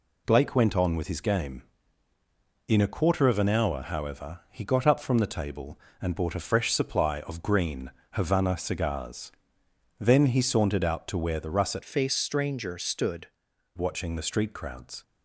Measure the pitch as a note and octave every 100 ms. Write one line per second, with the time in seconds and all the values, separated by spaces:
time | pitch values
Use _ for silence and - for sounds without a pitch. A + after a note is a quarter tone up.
0 | _ _ - A2+ C#3 C3 A2 G2 F2+ E2
1 | D#2+ D#2+ A2 G2 C#2+ B1+ _ _ _ _
2 | _ _ _ _ _ _ - G#2+ G2+ -
3 | E3 E3 C3+ G2+ G2+ A2 G#2+ C#2 D2+ D#2+
4 | D2 C#2+ D2 E2+ _ - G2+ C3 D3+ C#3+
5 | - A#2+ G2+ - D2 C#2 C#2+ - - _
6 | F#2 E2+ E2+ E2+ - A#2+ - - - G2
7 | D2+ D2 - E2 G2+ G#2 E2 C2+ C2 _
8 | _ - E2+ F#2+ F#2+ F2+ - E2 D#2 C#2+
9 | A#1+ A#1+ - _ _ _ _ _ _ _
10 | G#2+ C3+ C#3+ B2+ B2 A2+ G#2 G2 E2+ D#2+
11 | - F#2 E2 D#2+ D#2 F#2 F#2+ - - C#3
12 | C3 - - C#3+ C#3+ C3+ G#2 F2 - -
13 | A2+ E2+ - _ _ _ _ F2+ F2 -
14 | F2 E2 - G#2 G#2+ - C#2+ B1 B1 -
15 | _ _